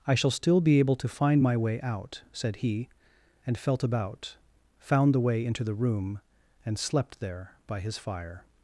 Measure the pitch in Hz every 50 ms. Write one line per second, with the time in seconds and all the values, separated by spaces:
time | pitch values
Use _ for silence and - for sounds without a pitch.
0 | _ - 135 - - 139 - - - 165 175 185 165 156 147 139 139 135 131 -
1 | - 117 - - 143 143 147 147 135 127 120 117 113 110 110 123 135 123 113 98
2 | 95 - - - - _ - - - 113 101 - - 117 104 110 123 _ _ _
3 | _ _ _ _ _ _ _ _ _ 131 117 - - 147 131 - - 117 120 117
4 | 101 95 110 _ - - - _ _ _ _ _ _ _ _ _ - - 156 135
5 | 139 143 135 131 120 123 117 113 117 120 113 - 120 110 104 104 123 123 110 101
6 | 95 98 101 101 _ _ _ _ _ _ _ _ _ 113 107 - - - - 143
7 | - _ - _ - 95 87 90 92 - - _ _ - 110 98 90 110 110 -
8 | - 107 98 87 85 82 87 90 - _ _ _